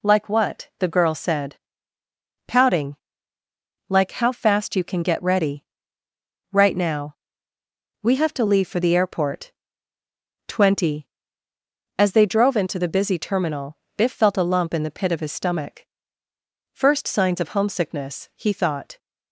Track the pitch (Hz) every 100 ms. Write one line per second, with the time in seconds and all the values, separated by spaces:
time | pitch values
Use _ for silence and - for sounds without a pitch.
0 | 208 208 - 220 175 - - _ 180 180
1 | 165 156 - 156 139 - _ _ _ _
2 | _ _ _ _ - 247 262 175 143 147
3 | _ _ _ _ _ _ _ _ _ 190
4 | 190 - 240 247 220 208 - 185 175 175
5 | 170 165 180 185 151 143 _ _ _ _
6 | _ _ _ _ _ 196 202 - 170 147
7 | 147 _ _ _ _ _ _ _ _ _
8 | 220 262 302 - 208 196 185 180 170 175
9 | 185 - 147 131 - _ _ _ _ _
10 | _ _ _ _ - - 196 196 165 151
11 | - _ _ _ _ _ _ _ _ -
12 | 202 220 208 220 254 233 185 180 175 185
13 | 202 175 - 190 175 147 139 - _ -
14 | 247 - 214 196 175 180 170 160 151 -
15 | 185 165 156 - 180 170 143 - _ _
16 | _ _ _ _ _ _ _ _ 269 294
17 | - - 185 175 165 202 202 - 165 143
18 | 139 - - _ 214 196 165 143 - -
19 | _ _ _